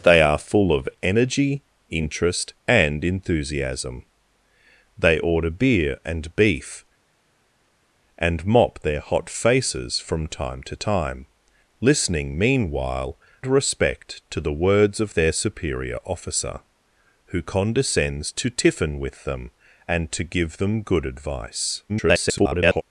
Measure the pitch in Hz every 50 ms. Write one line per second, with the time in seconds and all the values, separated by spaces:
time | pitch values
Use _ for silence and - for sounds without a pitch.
0 | - 90 87 82 78 73 73 73 - - - 104 101 87 78 67 65 - - _
1 | - 90 98 113 127 131 - - 143 139 139 139 _ _ _ _ _ _ - 80
2 | 80 78 - - 87 87 90 - - - - _ _ - 123 110 82 73 73 76
3 | 85 85 92 98 - - 87 78 71 67 76 69 67 64 64 64 - 65 62 58
4 | - _ _ _ _ _ _ _ _ _ _ _ _ _ _ _ _ _ _ -
5 | - 85 80 - - 85 85 82 82 82 82 92 127 135 120 92 76 69 65 -
6 | _ - 82 82 76 80 - - 107 110 80 65 - - - - _ _ _ _
7 | _ _ _ _ _ _ _ _ _ _ _ _ _ _ _ _ _ _ _ _
8 | _ _ _ - 82 85 85 80 85 101 113 123 95 - _ - - 78 73 73
9 | - - 90 - - - - - - 117 127 131 123 - - 67 62 62 - -
10 | - - 85 80 78 78 - - 73 64 65 65 69 - - - - - 101 90
11 | 78 67 65 65 67 _ _ _ _ _ _ _ _ _ _ _ - 127 151 -
12 | - - 87 76 71 69 69 80 101 123 139 131 107 80 73 67 65 64 65 65
13 | 65 65 - _ _ _ _ _ - 131 131 139 - - - _ 90 69 62 -
14 | - - - - _ _ - - 76 78 73 76 87 95 101 104 107 104 101 -
15 | 110 98 - 85 80 80 78 - - 110 - - - 76 65 64 65 62 60 58
16 | _ - 92 - - - - - - - - - _ _ _ _ _ _ _ _
17 | _ _ _ _ _ _ - 87 82 - - 95 98 110 113 131 131 - - -
18 | 73 71 71 73 76 - - - - 123 - - - 170 - - 90 78 73 71
19 | 69 65 - - - 73 67 62 64 62 _ _ _ _ _ _ _ - 87 85
20 | 85 - - - 85 80 - 90 85 80 - - 98 98 107 113 104 - 95 80
21 | 69 67 62 - - - 69 64 55 - - - - - - - _ _ 104 110
22 | - - 90 - - - - - 104 69 69 87 95 98 - 95 - _